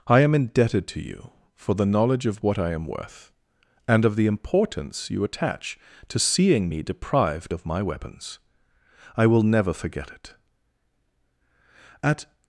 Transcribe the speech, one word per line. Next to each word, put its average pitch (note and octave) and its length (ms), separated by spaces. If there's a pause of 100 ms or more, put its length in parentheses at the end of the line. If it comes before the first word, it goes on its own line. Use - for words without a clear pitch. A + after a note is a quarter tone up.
I B2 140
am D3 120
indebted A#2 540
to - 140
you - 300 (240)
for - 200
the G2+ 100
knowledge A#2 400
of G#2 160
what G2+ 160
I E2+ 140
am D#2+ 160
worth, - 440 (560)
and A2+ 180
of G#2 100
the A2 100
importance - 880
you G2 120
attach - 540 (300)
to - 100
seeing C3 520
me D#2 140
deprived E2 720
of E2 140
my E2 160
weapons - 580 (800)
I A2+ 60
will A2+ 160
never G#2+ 320
forget - 380
it. - 240 (1700)
"At D3 220 (240)